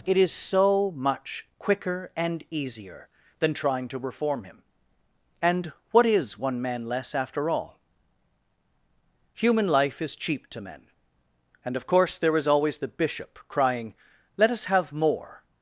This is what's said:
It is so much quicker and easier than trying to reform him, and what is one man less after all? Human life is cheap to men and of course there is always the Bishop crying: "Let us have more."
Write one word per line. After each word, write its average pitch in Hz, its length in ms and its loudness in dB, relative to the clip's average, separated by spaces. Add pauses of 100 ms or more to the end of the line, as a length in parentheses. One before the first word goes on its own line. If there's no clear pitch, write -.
It 185 120 2
is 185 160 4
so 196 600 4
much 135 520 -4 (120)
quicker 185 580 -2
and 170 320 -4
easier 117 580 -8 (320)
than 156 140 2
trying 131 360 -2
to 131 100 -8
reform 131 460 -4
him, 92 200 -20 (800)
and 175 320 0 (180)
what 233 140 6
is 185 340 0
one 123 220 -4
man 123 260 -6
less 127 260 -4
after 143 360 -4
all? 107 300 -4 (1600)
Human 220 320 2
life 139 340 2
is 151 140 -2
cheap - 340 -4
to 117 120 -10
men 85 240 -14 (800)
and 127 120 -4
of 127 100 -6
course 180 300 4
there 160 220 2
is 143 100 2
always 147 300 4
the 135 100 -6
Bishop - 520 -4 (100)
crying: 123 440 -2 (440)
"Let 220 140 4
us 220 140 2
have 185 280 0
more." 151 500 -2 (180)